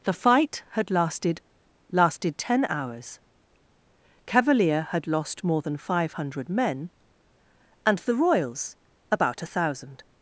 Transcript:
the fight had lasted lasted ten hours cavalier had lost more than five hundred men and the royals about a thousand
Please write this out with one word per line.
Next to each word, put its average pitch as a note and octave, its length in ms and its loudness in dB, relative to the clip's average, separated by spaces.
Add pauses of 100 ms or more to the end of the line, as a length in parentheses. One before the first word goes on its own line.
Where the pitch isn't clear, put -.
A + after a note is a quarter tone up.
the F#3+ 100 0
fight C4 580 2
had - 180 -4
lasted E3+ 520 0 (500)
lasted E3+ 480 2
ten B3+ 280 0
hours A#2+ 520 -6 (1080)
cavalier G#3 680 4
had E3 160 -2
lost D#3 340 -2
more D#3+ 200 0
than D3 140 -4
five E3+ 380 -2
hundred C#3 340 -6
men F3 440 -4 (920)
and G#3 140 2
the - 160 -2
royals A#3 640 0 (340)
about C3 320 0
a F3 40 -8
thousand D3 580 -4 (180)